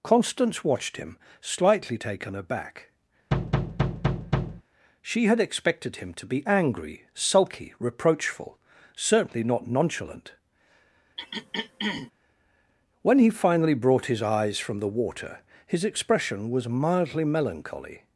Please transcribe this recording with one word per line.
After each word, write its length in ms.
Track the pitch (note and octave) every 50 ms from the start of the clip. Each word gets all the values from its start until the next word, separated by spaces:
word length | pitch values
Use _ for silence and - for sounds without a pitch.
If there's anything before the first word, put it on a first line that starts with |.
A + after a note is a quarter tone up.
| -
Constance 600 | - A3 A#3+ - - - - B3+ A3+ - - -
watched 340 | E3 B2+ - - - -
him, 200 | - - D#2+ - _ _ - - _
slightly 560 | - - - - F3 G3 G#3+ F#3+ - - A#2
taken 380 | G#2 - A2+ G2+ F2+ - G2+ G2
aback; 580 | G2 F#2 _ B2+ G2+ - - _ - - _ _ _ _ _ _ _ _ _ - - - - - - - - - - - - - - - - - - - - - - - - - - _ _ _ _ _ _ _ _
she 220 | _ - - A3+ A#3+
had 160 | G3 A3+ A#3
expected 560 | G3 - - - _ - - - - B2+ -
him 180 | - G2 F#2 F2
to 100 | - -
be 200 | G#2+ B2+ C#3 -
angry, 600 | G#3+ G3+ G3 E3+ C#3 G#2+ - D#2 D2+ D2+ - _ _ _
sulky, 580 | - - - - G3 F#3 - - - - - - _
reproachful 800 | A#2 A#2+ - - - E3 D#3+ D3+ - - - - - - - _ _ _ _ - - _ _
certainly 480 | - - - G#3+ A3+ F3+ - - A#2+ A2
not 220 | A#2 A#2+ A2+ -
nonchalant. 680 | - A#2+ C3 E3 - - - G2 D#2 - - _ - - _ _ _ _ _ _ _ _ _ _ _ _ _ _ _ _ - - _ - G#3 - _ - - A3 - _ _ G#3 G#3 F3+ C3 C3 - _ _ _ _ _ _ _ _ _ _ _ _ _ _ _ _ _ _ _
When 160 | F#3+ B3+ C#4
he 100 | A#3 A3+
finally 440 | G#3+ - - F3+ E3+ E3 D#3+ D#3+ D3
brought 320 | A#2+ A2+ C3 C3 B2+ -
his 180 | - B2 G#2 A2
eyes 340 | G#2 A2 G#2+ G#2+ G#2+ G2+
from 220 | - - - G#2+ G2+
the 80 | G#2+
water, 540 | G2+ G#2 A#2 A#2 F#2 - - - - - - _ _ - - _
his 180 | _ - E3+ F3+
expression 640 | A3 - - - - A3+ F3 - - A#2 G2 G#2+ A2+
was 180 | B2 B2+ A2+
mildly 580 | A#2 A#2+ B2+ D3 E3 F3+ F3+ F3 B2+ B2 D#3+ D#3+
melancholy. 800 | D3+ D3+ D#3 D3 A2 E2 D2+ C#2 - - C#2 C#2 - - - _ _ _